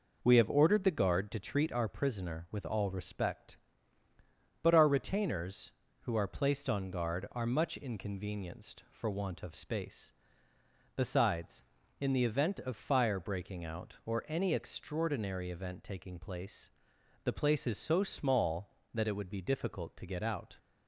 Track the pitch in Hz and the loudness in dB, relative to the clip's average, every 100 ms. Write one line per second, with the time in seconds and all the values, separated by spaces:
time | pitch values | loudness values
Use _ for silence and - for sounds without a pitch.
0 | _ _ 123 123 107 143 160 208 185 151 | _ _ 8 8 8 6 6 6 2 4
1 | 95 90 104 107 - 143 156 123 110 - | 4 4 0 -6 -2 0 0 0 -2 0
2 | 139 104 87 82 85 104 - 110 101 92 | -2 -2 -4 -4 -4 -6 -2 0 0 -2
3 | - - 104 85 - - _ _ _ _ | -6 -2 -2 -2 -14 -20 _ _ _ _
4 | _ _ _ _ _ _ 170 165 151 139 | _ _ _ _ _ _ 6 8 8 4
5 | - 202 196 90 90 - - _ _ _ | 0 -2 0 -2 -4 -8 -12 _ _ _
6 | - 113 101 - 143 139 - 104 95 90 | -2 0 0 0 0 0 0 -2 -2 -2
7 | 82 87 - 120 117 135 170 - 131 110 | 0 -2 -4 -4 0 0 -2 -4 -6 -6
8 | 101 98 104 104 90 - - - - - | -4 -4 -4 -4 -6 -8 -14 -16 -20 -6
9 | 110 98 98 90 92 - - 110 - - | -4 -2 -4 -4 -8 -10 -4 -4 -4 -10
10 | - _ _ _ _ _ _ _ _ - | -14 _ _ _ _ _ _ _ _ -2
11 | 127 143 113 85 85 - _ _ _ _ | 2 4 4 0 -6 -14 _ _ _ _
12 | 139 131 120 113 165 196 - 120 - 135 | 0 2 2 2 0 -2 -6 -8 0 2
13 | 117 98 95 95 - 90 82 82 101 - | 2 0 -2 -4 -4 -6 -4 -6 -10 -12
14 | - 113 - 160 190 127 - - - 156 | -4 -4 -2 -2 0 0 -2 -10 -6 -2
15 | 165 135 101 92 90 87 92 90 - 95 | -2 0 -2 -2 -4 -4 -6 -8 -8 -8
16 | 92 90 - 90 95 - - _ _ _ | -8 -10 -6 -6 -6 -8 -10 _ _ _
17 | _ _ - - 147 151 - 104 - 170 | _ _ -4 0 2 2 0 -2 2 2
18 | 202 - 139 127 87 82 - _ _ 113 | 0 -2 2 2 2 -2 -8 _ _ -2
19 | 110 101 92 98 90 135 110 - 85 - | -2 -2 -4 -4 -2 -2 -2 -4 -8 -8
20 | 87 90 110 98 - - _ _ | -6 -2 -2 -4 -8 -20 _ _